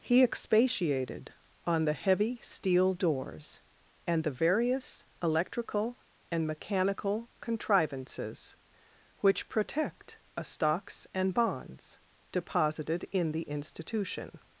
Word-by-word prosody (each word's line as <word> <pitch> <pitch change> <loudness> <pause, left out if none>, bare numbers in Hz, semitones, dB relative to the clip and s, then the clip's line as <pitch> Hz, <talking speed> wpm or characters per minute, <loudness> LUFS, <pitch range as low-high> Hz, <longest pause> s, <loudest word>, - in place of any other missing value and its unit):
He 250 +1 +7
expatiated 215 - +2 0.3
on 165 -2 +3
the 150 - +3
heavy 205 - +2
steel 185 0 +3
doors 135 - -1 0.5
and 165 -2 +2
the 155 - 0
various 230 - +2 0.2
electrical 205 +8 0 0.3
and 165 -1 +1
mechanical 200 +6 -1
contrivances 185 - 0 0.6
which 195 -1 +4
protect 250 +8 -2 0.2
a - - -3
stocks 155 +4 -1
and 190 0 +1
bonds 130 - -1 0.3
deposited 155 +2 0
in 175 -5 +1
the 160 +2 -2
institution. 165 +8 -5
185 Hz, 100 wpm, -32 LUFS, 155-215 Hz, 0.6 s, He